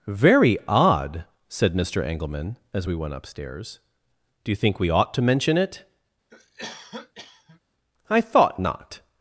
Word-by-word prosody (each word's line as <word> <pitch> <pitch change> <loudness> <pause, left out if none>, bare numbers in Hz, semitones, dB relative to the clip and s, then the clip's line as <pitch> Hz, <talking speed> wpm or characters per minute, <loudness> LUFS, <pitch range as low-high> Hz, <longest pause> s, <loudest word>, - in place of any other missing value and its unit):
"Very 100 0 +5
odd!" 75 +5 +2 0.2
said 85 - -1
Mister 90 0 -3
Engelman, 80 +5 -8 0.2
as 95 -2 -6
we 90 - -4
went 80 -3 -8
upstairs. 65 - -14 0.6
"Do - - -4
you - - -2
think 105 -2 -1
we 90 -3 -1
ought 80 - +1
to 130 - -1
mention 130 +5 +2
it?" 190 +1 -3 2.2
I 225 +2 +4
thought 225 0 +3
not. - - -7
95 Hz, 130 wpm, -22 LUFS, 80-125 Hz, 2.2 s, Very